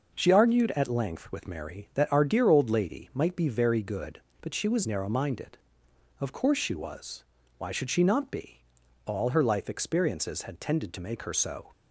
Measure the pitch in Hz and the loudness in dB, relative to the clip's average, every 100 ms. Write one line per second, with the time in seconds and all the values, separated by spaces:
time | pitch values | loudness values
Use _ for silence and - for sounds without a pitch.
0 | _ - 175 190 233 240 233 143 139 120 | _ 0 6 8 8 4 2 0 0 0
1 | 110 82 - - - 82 76 90 - - | -2 -4 -8 -10 -8 -8 -8 -10 -8 -2
2 | 147 147 147 220 233 151 120 110 92 65 | 2 4 4 4 6 6 4 0 0 -6
3 | - 127 170 180 160 113 120 117 101 98 | -10 -2 -2 0 -2 2 2 2 -2 -6
4 | 73 - _ _ - - 208 240 208 101 | -6 -12 _ _ -8 -4 0 0 0 -2
5 | 98 120 143 113 - - _ _ _ _ | 0 0 0 -4 -8 -16 _ _ _ _
6 | _ _ 135 - 269 285 - 80 78 - | _ _ -8 0 0 0 -2 -4 -6 -10
7 | - - _ _ _ _ 90 - 131 - | -14 -16 _ _ _ _ -8 -6 -2 2
8 | 180 247 - 85 - - _ _ _ _ | 4 2 -2 -8 -10 -20 _ _ _ _
9 | - 101 120 151 123 104 - - - 170 | -6 -2 2 2 2 2 -2 -8 -2 0
10 | 180 78 - 80 - 87 - 156 101 95 | 0 -2 -6 -8 -10 -10 -2 -2 -2 -8
11 | 90 117 - 85 - 69 - _ _ | -8 -6 -4 -4 -4 -6 -14 _ _